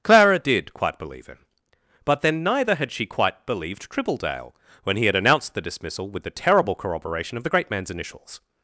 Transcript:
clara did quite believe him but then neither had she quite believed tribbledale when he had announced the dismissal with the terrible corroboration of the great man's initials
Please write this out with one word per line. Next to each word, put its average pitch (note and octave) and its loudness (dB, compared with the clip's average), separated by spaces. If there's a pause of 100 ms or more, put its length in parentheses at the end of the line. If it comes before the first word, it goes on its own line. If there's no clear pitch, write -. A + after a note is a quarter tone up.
clara G3+ 8
did A2+ 0
quite - -4
believe C2 -14
him C2+ -20 (680)
but C#3+ 2
then D#3+ 0
neither A3+ 0
had C#3+ -4
she A2+ -4
quite - -2
believed F#2+ -6
tribbledale D#2 -4 (300)
when G2 0
he A2+ 0
had G2 2
announced B2 2
the G2 -4
dismissal F2 -10
with G2 -8
the E2+ -8
terrible E3+ 2
corroboration E2 -6
of A#2 -8
the D3+ -6
great F3+ -2
man's F#2+ -4
initials - -12 (240)